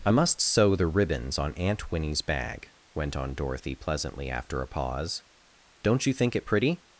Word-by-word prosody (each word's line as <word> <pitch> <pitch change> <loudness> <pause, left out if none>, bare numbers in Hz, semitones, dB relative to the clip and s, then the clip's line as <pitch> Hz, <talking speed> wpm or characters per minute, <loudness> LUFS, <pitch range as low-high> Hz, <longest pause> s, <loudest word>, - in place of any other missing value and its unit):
"I 100 - +4
must 150 +11 +5
sew 105 -3 +7
the 90 -3 +2
ribbons 80 -8 0
on 75 +1 -2
Aunt 95 +5 -2
Winnie's 75 -3 -1
bag," - - -4 0.2
went 75 -2 -4
on 65 0 -5
Dorothy 65 -1 -5
pleasantly 65 0 -4
after - - -5
a 65 - -6
pause. 65 +5 -4 0.6
"Don't 120 +6 +3
you 135 - +3
think 120 -2 +1
it - - -2
pretty?" 135 +11 +1
80 Hz, 180 wpm, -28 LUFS, 65-105 Hz, 0.6 s, sew